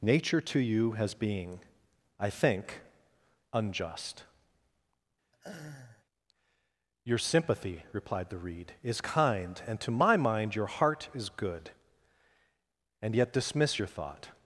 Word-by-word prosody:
Nature 155 Hz, +8 st, +4 dB
to 145 Hz, -, 0 dB
you 115 Hz, -2 st, +2 dB
has 105 Hz, -2 st, -1 dB
being, 95 Hz, -5 st, -4 dB, 0.6 s
I -, -, -1 dB
think, -, -, +1 dB, 0.7 s
unjust." 105 Hz, -5 st, -3 dB, 2.8 s
"Your 120 Hz, -, +1 dB
sympathy," 115 Hz, -, +1 dB
replied 90 Hz, -1 st, -5 dB
the 95 Hz, -, -9 dB
Reed, 85 Hz, 0 st, -11 dB
"is 115 Hz, -2 st, -3 dB
kind, 100 Hz, -, +1 dB
And 110 Hz, -2 st, -5 dB
to -, -, -3 dB
my 220 Hz, -, +7 dB
mind 110 Hz, -, +1 dB
Your 105 Hz, -2 st, -1 dB
heart 150 Hz, +5 st, +1 dB
is 110 Hz, -6 st, -5 dB
good; 90 Hz, -6 st, -6 dB, 1.3 s
and 110 Hz, +1 st, -3 dB
yet 125 Hz, 0 st, +4 dB
dismiss 150 Hz, +3 st, +2 dB
your -, -, -1 dB
thought. -, -, -10 dB
110 Hz, 115 wpm, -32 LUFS, 100-130 Hz, 2.8 s, my